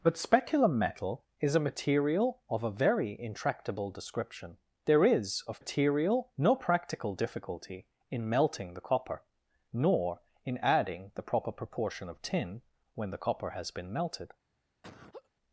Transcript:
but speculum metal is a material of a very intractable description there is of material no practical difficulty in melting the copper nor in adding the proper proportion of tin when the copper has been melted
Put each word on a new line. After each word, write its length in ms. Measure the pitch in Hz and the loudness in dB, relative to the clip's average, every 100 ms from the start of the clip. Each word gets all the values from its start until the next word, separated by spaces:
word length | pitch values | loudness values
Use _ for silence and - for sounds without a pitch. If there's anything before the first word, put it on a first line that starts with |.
but 140 | 165 165 | 2 0
speculum 600 | - 254 262 302 226 123 | 2 2 4 2 4 4
metal 460 | 92 - 92 117 _ _ | 0 0 -6 -6 _ _
is 140 | 147 | 2
a 140 | 156 147 | 2 0
material 760 | - - 143 143 170 247 247 _ | -2 2 4 4 2 0 -2 _
of 140 | 113 | -2
a 80 | 117 | -2
very 480 | 104 151 233 110 104 | 2 2 2 -2 -4
intractable 720 | 113 - 143 - - 101 101 | -8 -4 -4 -4 -6 -4 -6
description 680 | 95 - 120 - - 87 82 _ _ | -8 -6 -6 -6 -8 -14 -16 _ _
there 200 | - 151 | 4 6
is 380 | 208 180 101 - - | 8 4 0 -6 -8
of 140 | - | -10
material 760 | - - 143 143 170 247 - - | -4 2 4 4 2 2 -2 2
no 180 | 160 262 | 2 4
practical 580 | - 175 - - 107 | 2 0 0 -6 -4
difficulty 720 | 95 113 110 - 87 - 92 - _ _ | -2 -4 -4 -8 -10 -8 -12 -14 _ _
in 180 | 123 110 | -4 0
melting 460 | 117 151 - 90 | 2 2 0 -10
the 120 | 87 - | -10 -2
copper 360 | 127 - - _ _ _ _ _ | -2 -2 -10 _ _ _ _ _
nor 480 | 117 147 123 87 87 _ _ | 0 2 2 0 -6 _ _
in 140 | - 123 | -8 -2
adding 540 | 123 151 101 87 98 | 2 2 0 -6 -8
the 80 | - | -10
proper 300 | - 117 113 | -2 -2 -2
proportion 560 | - 113 - 107 - 90 | -8 -8 -4 -4 -4 -12
of 140 | 82 | -10
tin 400 | - 185 92 107 _ _ _ | -4 -2 -2 -8 _ _ _
when 160 | - 101 | -8 -6
the 100 | 90 | -4
copper 300 | - 110 92 | -4 -2 -4
has 200 | 92 85 | -6 -8
been 220 | - 90 | -8 -6
melted 400 | 120 170 - 87 - _ _ _ _ - - - - _ _ _ | -4 -4 -6 -12 -16 _ _ _ _ -20 -20 -20 -20 _ _ _